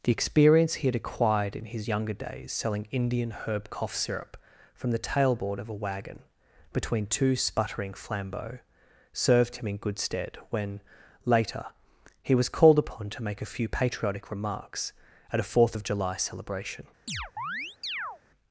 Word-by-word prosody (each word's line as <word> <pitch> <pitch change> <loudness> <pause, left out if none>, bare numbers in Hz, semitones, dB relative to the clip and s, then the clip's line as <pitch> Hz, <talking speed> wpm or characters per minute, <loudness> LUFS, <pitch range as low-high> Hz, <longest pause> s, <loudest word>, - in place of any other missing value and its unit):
The 120 - +4
experience 155 +7 +6
he 145 - -1
had 125 - +2
acquired 110 -3 +1
in 110 - -8
his 110 -1 -7
younger 110 0 -1
days 65 -9 -9
selling 105 -1 -2
Indian 120 -1 0
Herb 105 -1 -5
Cough - - -5
Syrup - - -3 0.4
from 125 - -4
the 115 -1 -1
tailboard 120 -8 +1
of 110 +3 -9
a 110 - -5
wagon, 100 -1 -6 0.5
between 110 -3 -1
two 130 +5 +3
sputtering 105 -5 -1
flambeaux, 105 +5 -6 0.6
served 120 -1 +4
him 120 -3 -6
in 100 0 -3
good 105 -1 -4
stead - - -3
when, 100 -2 -4 0.4
later, 115 -3 +2 0.6
he - - +3
was 125 -1 +4
called 155 -2 +9
upon 105 -8 -4
to 120 - -7
make 105 -2 -4
a - - -9
few 115 -2 -2
patriotic 110 -6 -2
remarks 105 -1 -4 0.4
at - - +1
a - - -2
Fourth 115 -2 +5
of 110 - -5
July 95 -2 -1
Celebration. - - -4
110 Hz, 150 wpm, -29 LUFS, 105-120 Hz, 0.6 s, called